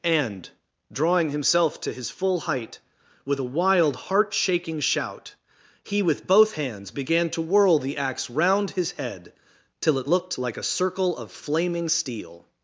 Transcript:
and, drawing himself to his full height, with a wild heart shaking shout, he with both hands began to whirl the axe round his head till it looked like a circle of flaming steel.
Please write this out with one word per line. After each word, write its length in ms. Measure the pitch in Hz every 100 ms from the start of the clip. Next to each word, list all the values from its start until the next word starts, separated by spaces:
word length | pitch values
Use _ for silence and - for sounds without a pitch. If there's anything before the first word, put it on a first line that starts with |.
and, 460 | 170 165 123 98 - _ _ _ _
drawing 400 | 113 160 180 160
himself 480 | 147 131 170 165 -
to 120 | 139
his 180 | 123 120
full 300 | - 190 180
height, 380 | - 139 113 - _ _ _ _
with 140 | - 139
a 40 |
wild 520 | 123 139 185 190 156
heart 380 | - - 196 214
shaking 460 | - - 175 170 156
shout, 560 | 135 147 117 104 - - _ _ _ _
he 200 | - 202
with 240 | 180 143 -
both 280 | 196 214
hands 360 | - 139 104 98
began 380 | 143 135 165 170
to 100 | 165
whirl 380 | 160 202 196 156
the 180 | 131 143
axe 320 | 135 127 -
round 420 | 120 180 202 202
his 220 | - 165
head 400 | - 127 95 87 _ _ _ _ _
till 160 | 165 135
it 120 | 135
looked 320 | 175 - -
like 180 | 127 110
a 60 |
circle 540 | - - 185 190 185 135
of 140 | 110
flaming 580 | - - 156 180 170 165
steel. 580 | - - 113 85 85 _ _